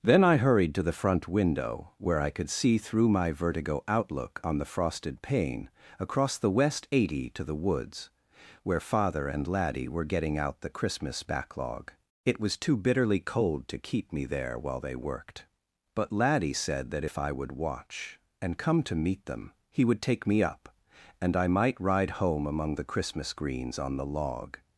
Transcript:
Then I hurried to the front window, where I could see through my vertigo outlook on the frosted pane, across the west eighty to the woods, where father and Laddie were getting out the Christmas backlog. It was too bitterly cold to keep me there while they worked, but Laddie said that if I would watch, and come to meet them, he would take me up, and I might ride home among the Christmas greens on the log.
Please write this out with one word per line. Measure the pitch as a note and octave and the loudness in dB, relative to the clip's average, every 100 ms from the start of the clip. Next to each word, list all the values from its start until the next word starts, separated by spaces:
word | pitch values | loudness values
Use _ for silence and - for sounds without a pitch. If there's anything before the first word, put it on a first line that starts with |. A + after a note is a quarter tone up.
Then | G#2 E3 | 8 8
I | F3+ D3+ | 8 6
hurried | C3+ A2+ F2 | 6 6 4
to | G2 | 2
the | E2 - | 0 2
front | G2 F2+ - | 2 2 2
window, | G2+ F#2 C#2 A#1 A#1 D#2 _ | 2 4 2 -2 -6 -10 _
where | E2+ D#2 | 0 2
I | D2 | 0
could | - D#2 | -2 -4
see | - B2+ A2+ | 0 2 2
through | - A2 A2+ | 2 2 4
my | G2 E2+ | 4 2
vertigo | D2+ E2+ D#2+ C#2+ D2 - | 0 0 0 -2 -4 0
outlook | A2 - C#2+ B1 - | -2 0 -6 -6 -6
on | E2+ D2 | -2 -2
the | |
frosted | C#2+ - E2+ - D#2 C2+ | -2 -2 -2 -2 -8 -10
pane, | - C3+ D2 A1+ - _ - - | -2 0 0 -4 -10 _ -20 -10
across | G2 C#3 C3+ - | -4 0 0 0
the | G#2 | 2
west | G2+ C#3+ - - | 4 2 0 0
eighty | C#3 F#2+ C#2+ B1+ | 2 2 0 -4
to | - | -6
the | D2+ | -6
woods, | D2+ F#2 D2 - - - _ _ - - - | -2 0 0 -2 -12 -18 _ _ -20 -20 -10
where | - E2+ | -2 -2
father | - A2 G2 D#2+ C#2 | 0 0 2 0 -2
and | D2 C#2+ | -2 -2
Laddie | F#2+ E2 C2 B1+ | 0 0 -2 -4
were | D#2+ | -4
getting | D2+ F2 D#2 D2+ | -2 -2 0 0
out | D2 - | -2 -4
the | D2+ | -10
Christmas | - - - D2 - | -4 -4 -2 -6 -6
backlog. | - C2+ - - B1+ A#1 - _ _ _ | -4 -6 -4 -8 -6 -8 -12 _ _ _
It | - - | -2 0
was | G#2+ - | -2 -2
too | - | 0
bitterly | B2 G#2+ B2+ A#2 G2 | 2 2 2 4 2
cold | - B2+ G2 D2 - | 0 0 2 0 -6
to | - | -12
keep | - A2+ - | -4 -4 -2
me | D2 | -6
there | C2 C#2 B1 A#1+ | -2 -4 -4 -6
while | D2 B1+ | -4 -4
they | C#2+ | -6
worked, | B1+ C#2 B1+ - - - _ _ _ _ | -6 -6 -6 -10 -18 -20 _ _ _ _
but | - G#2 | -4 -2
Laddie | G#2 B2+ D3+ D#2 | 2 2 4 0
said | - - C#2 B1 | -2 -2 -4 -2
that | D2 | -4
if | D2+ - | -4 -4
I | D2 | -4
would | C2+ C2+ | -4 -6
watch, | C2+ D#2+ B1 - - - - _ _ | -4 -4 -6 -10 -14 -14 -16 _ _
and | F#2 E2+ | -4 -2
come | - D#3+ | 2 2
to | - | 2
meet | E2 E2 F#2+ | 0 0 -2
them, | - A#1 G1+ _ _ | -6 -10 -10 _ _
he | - | 2
would | A#2+ A2+ | 2 2
take | - A#2 | 0 0
me | - G#2+ | 2 2
up, | F2+ - - _ _ - - _ | 2 -2 -20 _ _ -20 -20 _
and | F2+ | 0
I | F2 F2+ | 2 4
might | F#2 B2 - | 4 2 0
ride | F#2+ F#2+ F#2 - | 0 2 2 0
home | F#2 D2+ D2 | 0 2 -2
among | D#2 D#2 D2 | -2 -2 -2
the | |
Christmas | D2 - - - - | -2 -4 -4 -6 -8
greens | - D2 B1+ B1 B1 | -6 -4 -4 -6 -6
on | C2+ C2+ | -4 -4
the | C#2 | -4
log. | D2+ C#2+ A#1+ - - _ | -2 -4 -4 -10 -16 _